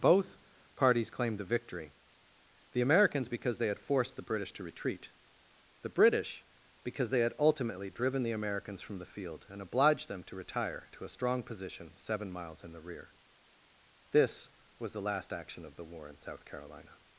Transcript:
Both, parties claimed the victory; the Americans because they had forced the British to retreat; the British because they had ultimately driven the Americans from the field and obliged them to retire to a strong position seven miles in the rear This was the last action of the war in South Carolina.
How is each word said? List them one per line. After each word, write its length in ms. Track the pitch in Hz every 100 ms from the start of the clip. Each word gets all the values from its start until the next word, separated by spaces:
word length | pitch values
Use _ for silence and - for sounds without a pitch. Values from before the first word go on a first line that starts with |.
Both, 360 | 139 190 185 - - - -
parties 360 | - 131 120 110
claimed 260 | - 120 104
the 80 |
victory; 480 | 92 117 - 87 78 - - - - _ - - -
the 100 | 123
Americans 480 | 123 165 208 143 120
because 300 | - 131 110
they 80 | 113
had 100 | 101
forced 380 | - 139 120
the 80 | -
British 280 | 90 110 98
to 100 | -
retreat; 480 | 87 - 135 95 - - - - - - - -
the 80 | 110
British 520 | - 226 117 87 - - - - -
because 280 | 123 - 117
they 80 | 127
had 160 | 117 -
ultimately 540 | 151 151 117 92 98
driven 320 | - 127 135
the 80 | 120
Americans 500 | 110 107 101 - 98
from 160 | - 98
the 80 |
field 400 | 87 - 90 78 -
and 140 | 101
obliged 460 | 95 123 147 147 -
them 160 | 95
to 120 | -
retire 540 | 95 90 123 104 76 -
to 120 | -
a 100 | 95
strong 280 | - 123 127
position 500 | 113 104 92 - 85 -
seven 360 | - 107 101
miles 320 | 90 85 82
in 80 | 85
the 80 | 82
rear 320 | 82 80 - - _ - _ _ _ - - _ -
This 360 | 151 131 - - - - -
was 140 | 113
the 100 | 107
last 320 | 101 101 -
action 320 | 87 82 - 80
of 100 | 71
the 80 |
war 240 | 82 85 73
in 80 | 73
South 300 | - 73 -
Carolina. 500 | 76 73 73 78 - -